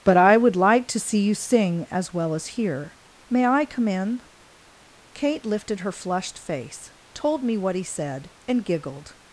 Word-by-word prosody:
"But 190 Hz, -2 st, +6 dB
I 190 Hz, +4 st, +10 dB
would 235 Hz, -1 st, +5 dB
like 215 Hz, +7 st, +5 dB
to 225 Hz, -, -2 dB
see 215 Hz, +1 st, 0 dB
you 205 Hz, +1 st, +2 dB
sing 190 Hz, -, +1 dB
as 180 Hz, 0 st, -4 dB
well 165 Hz, -2 st, -2 dB
as 160 Hz, +8 st, -7 dB
hear. 165 Hz, -, -4 dB, 0.3 s
May 250 Hz, 0 st, +3 dB
I 275 Hz, +4 st, +4 dB
come 245 Hz, -5 st, -2 dB
in?" 205 Hz, +5 st, -2 dB, 0.9 s
Kate 290 Hz, -3 st, -2 dB
lifted 210 Hz, -1 st, -4 dB
her 200 Hz, +1 st, -4 dB
flushed 180 Hz, 0 st, -5 dB
face, -, -, -9 dB, 0.2 s
told 300 Hz, -1 st, -2 dB
me 230 Hz, -3 st, 0 dB
what 190 Hz, -2 st, -2 dB
he 185 Hz, -, -3 dB
said, 145 Hz, -6 st, -7 dB, 0.2 s
and 245 Hz, -3 st, 0 dB
giggled. 150 Hz, -5 st, -6 dB
200 Hz, 180 wpm, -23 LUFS, 180-240 Hz, 0.9 s, I